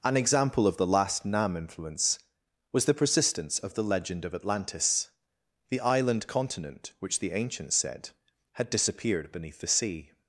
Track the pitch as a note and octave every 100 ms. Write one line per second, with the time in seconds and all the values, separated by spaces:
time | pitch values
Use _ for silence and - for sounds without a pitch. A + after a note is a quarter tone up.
0 | C3 C3+ A#2 C#3+ C3+ B2+ G2+ F2+ F2+ G2
1 | F#2+ - G2+ G#2 G#2 E2+ E2 - D#2+ D#2
2 | - - _ _ _ _ _ C3 C3 D3
3 | C#3+ D#3+ D3+ - D2+ - G2+ - G#2+ F#2+
4 | E2+ F2 F2 F2 G2 G#2 F#2+ D#2+ - -
5 | - _ _ _ _ _ _ B2+ A#2 C3
6 | B2+ A2+ - B2+ C3 - D2 - - _
7 | F#2+ - F#2 F#2 B2 - C#2+ - C2+ B1
8 | - _ _ _ _ - B2 A2 - -
9 | A#2 F2+ D2 F2 D#2+ - F2+ - A2 E2
10 | D2 _